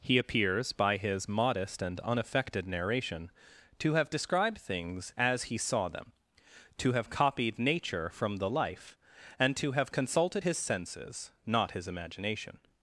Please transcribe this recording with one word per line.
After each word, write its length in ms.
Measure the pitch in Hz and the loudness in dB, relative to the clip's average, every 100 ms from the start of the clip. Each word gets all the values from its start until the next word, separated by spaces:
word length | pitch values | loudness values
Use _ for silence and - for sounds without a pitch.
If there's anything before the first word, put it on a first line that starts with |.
'He 160 | - 127 | 4 4
appears, 560 | - 117 98 98 127 | 4 2 2 2 -2
by 240 | - 101 | 0 2
his 320 | 101 104 95 98 | 2 0 -2 -2
modest 540 | 104 123 101 92 - | 0 2 0 -4 -4
and 180 | 90 90 | -4 -4
unaffected 680 | - 120 - 135 - 101 | -2 -2 0 -2 0 -4
narration, 640 | 92 87 92 123 - 82 85 _ - - - _ | -2 -2 0 -2 -2 -8 -10 _ -20 -20 -20 _
to 140 | 156 | 2
have 140 | 156 147 | 2 2
described 480 | 151 - 180 214 214 | -2 0 2 2 -2
things 560 | - 90 85 90 - - | -4 -2 -2 -6 -8 0
as 280 | 123 127 | 2 2
he 120 | - 117 | -2 -4
saw 320 | - 120 90 | 0 0 0
them, 240 | - - _ _ _ _ - - - | -4 -12 _ _ _ _ -20 -20 -2
to 160 | 131 | 2
have 180 | 123 107 | 2 0
copied 480 | - 143 - 117 113 | 4 4 4 -2 2
nature 520 | 123 165 - - 90 | 2 2 -2 -2 -4
from 260 | - 107 98 | -2 -2 0
the 140 | 95 | 0
life, 460 | 143 98 82 - - _ - - - | 0 -2 -4 -16 -20 _ -20 -20 2
and 180 | 131 139 | 2 4
to 160 | 147 | 0
have 180 | 135 131 | 2 0
consulted 540 | - 131 165 180 202 | 0 2 2 2 0
his 160 | 180 160 | -2 -2
senses, 720 | - 101 85 - 65 - - _ - | -2 -2 -2 -10 -12 -12 -14 _ 0
not 260 | 113 95 | 2 2
his 140 | 95 90 | -2 -6
imagination. 720 | 87 85 - 101 107 - - _ _ | -8 -8 -6 -4 -4 -8 -16 _ _